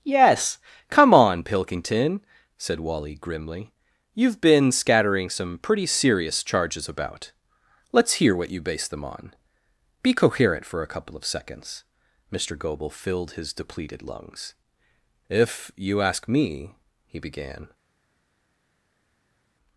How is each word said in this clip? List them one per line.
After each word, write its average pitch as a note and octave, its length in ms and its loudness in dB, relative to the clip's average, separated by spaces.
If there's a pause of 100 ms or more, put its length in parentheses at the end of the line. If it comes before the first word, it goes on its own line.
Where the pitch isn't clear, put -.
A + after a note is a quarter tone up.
"Yes, C4+ 540 4 (320)
come C#4 240 8
on, G2 300 6
Pilkington," A2+ 800 -2 (320)
said E2 220 -6
Wally D#2 340 -6
grimly. D#2+ 580 -12 (440)
"You've A#3 260 0
been C#3+ 300 6
scattering G2+ 580 2
some F2 300 -8
pretty G3+ 260 -2
serious F#2 560 0
charges E2+ 480 -4
about. - 420 -10 (600)
Let's A#3+ 240 2
hear A2+ 200 4
what F2 140 -4
you F2+ 120 -8
base D#2 260 -6
them D2 180 -10
on. - 300 -14 (680)
Be B3+ 120 2
coherent A2+ 520 2
for E2+ 160 -8
a D2+ 100 -10
couple - 240 -12
of - 100 -14
seconds." - 580 -10 (480)
Mister F2 240 -6
Goble D2+ 340 -6
filled F2+ 420 -6
his D#2+ 220 -12
depleted - 480 -12
lungs. - 540 -14 (720)
"If - 480 0
you G2 240 -2
ask F#2+ 260 -2
me..." G2+ 480 -2 (300)
he - 140 -14
began. C#2+ 500 -12 (2000)